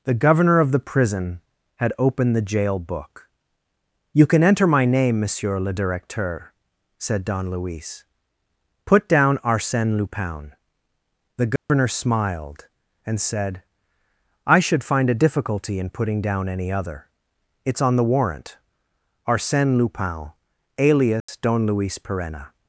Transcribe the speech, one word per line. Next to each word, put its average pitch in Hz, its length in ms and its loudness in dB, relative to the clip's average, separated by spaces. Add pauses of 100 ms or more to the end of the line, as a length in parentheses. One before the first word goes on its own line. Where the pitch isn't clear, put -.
The 131 120 -2
governor 160 440 4
of 143 120 2
the 135 80 2
prison 98 600 -2 (340)
had 117 240 -2
opened 123 360 0
the 113 60 0
jail 101 380 -2
book. 82 500 -12 (840)
"You 147 120 8
can 160 180 4
enter 196 220 4
my 147 180 4
name, 123 360 2
Monsieur 101 400 -4
le 95 120 -4
Directeur," 92 840 -6 (440)
said 101 260 -4
Don 95 280 -4
Luis. 90 520 -8 (840)
"Put 202 240 2
down 139 300 4
'Arsène 110 580 0
Lupin.'" 85 560 -6 (800)
The 123 100 0
governor 131 400 0
smiled 95 840 -4 (380)
and 110 140 -4
said: 98 420 -4 (840)
"I 156 120 6
should 165 260 2
find 135 260 2
a 117 140 2
difficulty 107 540 -2
in 92 180 -8
putting 107 260 -2
down 98 260 -2
any 92 240 -4
other. 85 380 -8 (560)
It's 131 160 -2
on 127 160 2
the 117 120 2
warrant: 104 460 -2 (720)
'Arsène 135 480 0
Lupin, 90 560 -4 (460)
alias 135 580 2
Don 113 300 0
Luis 101 320 -2
Perenna.'" 80 540 -8 (160)